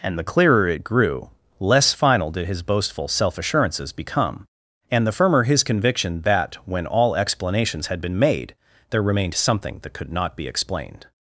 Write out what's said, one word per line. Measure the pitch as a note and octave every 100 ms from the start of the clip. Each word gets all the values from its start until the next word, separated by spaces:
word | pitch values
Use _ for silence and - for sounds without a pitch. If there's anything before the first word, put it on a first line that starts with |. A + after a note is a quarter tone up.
And | G2 E2+
the |
clearer | E2+ - F3+ A#2 F2+
it | D#2+
grew, | - A#2 G2 C2+ - _ _ _
less | F#2+ C3 C#3
final | - C#3+ A#2+ D#2
did | E2+ E2+
his | F2+
boastful | F2 G#2 G2 - C#2+
self | - G2 -
assurances | E2 D#3 G2+ - C#2
become, | - D#2 D3 F2+ - - _ _ _ _
and | A#2+
the | A2
firmer | - F#3+ D3
his | A#2 C#3+
conviction | - A2 A#2 B2 F#2 E2+
that, | F2 G2 D#2 -
when | - F#2 E2
all | A2+ A#2+
explanations | E2+ G2+ - F2+ G#2 A2+ D#2+ -
had | F2+
been | F2 F#2
made, | C3 D#2+ A#1 - _ _ _
there | A2+
remained | G2+ G2+ F#2
something | - - A2 - -
that | -
could | - C#2
not | F2 F2+
be | - C2+
explained. | - - F2+ G1+ - - _